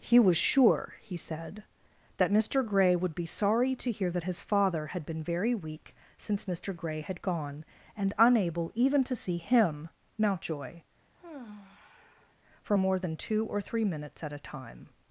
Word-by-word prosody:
"He 240 - +5
was 195 -8 +7
sure," 250 +8 +4
he 195 -5 -8
said, 165 +4 -5 0.5
"that - - +2
Mister 220 +6 +3
Grey 195 -5 +3
would 175 -1 -2
be 170 +1 -5
sorry 230 +8 +1
to 250 -1 -2
hear 195 -4 -2
that 175 -1 -3
his 180 0 -4
father 190 -7 +1
had 175 -3 -6
been 160 0 -5
very 175 +9 -1
weak 155 -8 -8 0.2
since 205 -1 -3
Mister 180 +2 -3
Grey 165 -3 -5
had 180 +3 -7
gone, 155 -4 -4 0.3
and 195 -1 -1
unable 190 -8 +4
even 265 +5 +3
to 255 0 -2
see 180 -6 -1
him, 170 -6 +2 0.3
Mountjoy, 170 -6 -2 1.8
for 205 - +1
more 190 -1 +2
than 180 -4 -4
two 215 +6 -2
or 205 - -2
three 225 +2 -2
minutes 150 -7 -5
at 150 -3 -6
a 145 - -7
time. 135 -4 -12
185 Hz, 165 wpm, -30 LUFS, 165-215 Hz, 1.8 s, was